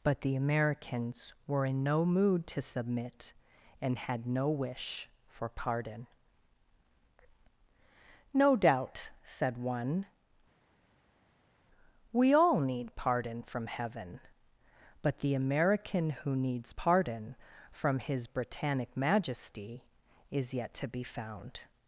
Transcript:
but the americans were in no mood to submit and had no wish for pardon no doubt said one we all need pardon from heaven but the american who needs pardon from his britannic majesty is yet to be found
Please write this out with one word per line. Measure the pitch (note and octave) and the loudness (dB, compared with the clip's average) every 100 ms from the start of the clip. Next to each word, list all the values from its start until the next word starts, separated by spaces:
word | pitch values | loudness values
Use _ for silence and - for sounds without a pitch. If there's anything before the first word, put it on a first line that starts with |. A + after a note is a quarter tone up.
but | D3 C#3 | 0 0
the | C3+ | 0
americans | C3+ C#3 D3+ D3+ C#3+ - B2+ A#2 - - - - | 0 2 4 2 0 -6 -4 -4 -6 -14 -16 -4
were | C#3+ | -2
in | C3+ C3+ | 0 0
no | C#3 D3+ | 2 2
mood | E3+ F3+ G3+ F3+ D#3+ | 2 4 4 2 -2
to | - | -6
submit | - C3 A#2+ A#2+ A#2+ _ - - _ _ - - | -4 -4 -2 -4 -4 _ -16 -16 _ _ -20 -6
and | C3+ A#2 | -4 -2
had | - A#2+ | -4 -4
no | A#2+ B2+ C#3 | -2 0 0
wish | D3+ B2+ B2+ - - - _ _ | 0 -4 -6 -10 -10 -14 _ _
for | - A2+ | -8 -8
pardon | - B2+ A#2 A2 G#2+ B2 _ _ _ _ _ _ _ _ _ _ _ - _ _ _ _ _ _ _ - - _ | -4 -2 -2 -4 -12 -16 _ _ _ _ _ _ _ _ _ _ _ -20 _ _ _ _ _ _ _ -20 -20 _
no | C4+ C#4 | 4 6
doubt | B3 F3 C3 B2+ - - - | 8 6 6 0 -10 -14 -18
said | - - C3 B2 | -8 -2 -2 0
one | B2 A#2+ B2 F3 G3 _ _ _ _ _ _ _ _ _ _ _ _ _ _ _ _ _ - _ _ | -4 -2 -2 -2 -4 _ _ _ _ _ _ _ _ _ _ _ _ _ _ _ _ _ -20 _ _
we | A#3 B3+ | 4 6
all | D4 F4 A3 | 8 6 6
need | C3+ - A#3+ - | 2 -2 -6 -4
pardon | C3 B2 A#2 A#2 | 0 0 0 -6
from | - B2 A2+ | -6 -6 -6
heaven | - A#2 A#2+ F2+ F#2 - _ _ _ _ _ - - | -4 -6 -6 -12 -14 -18 _ _ _ _ _ -20 -4
but | D3+ - | -2 0
the | C#3+ C#3 | 0 2
american | C3+ C#3+ F3 G#3 - F#3 D#3+ | 2 4 4 2 0 -2 0
who | C3+ C#3+ C3+ | -2 -2 0
needs | C3 B2 A#2 | 0 -2 -6
pardon | - E3+ F3+ C3+ A2+ G#2+ - - - - | -2 4 4 2 -6 -10 -14 -20 -20 -20
from | - D3+ C3+ | -2 0 0
his | - C3 | -2 -4
britannic | A#2 - A#2+ - D3 C#3 A#2+ | -2 -6 -6 -4 -2 -2 -2
majesty | - C#3 G3+ E3 A#2+ - - G2+ A#2+ _ _ _ _ _ | -2 2 2 0 -6 -6 -8 -10 -14 _ _ _ _ _
is | C#3 B2+ | -4 -2
yet | B2+ A2+ | -4 -4
to | - B2 | -6 -6
be | B2 | -6
found | B2 - A2 G#2 B2 - - _ | -8 -8 -8 -10 -12 -14 -18 _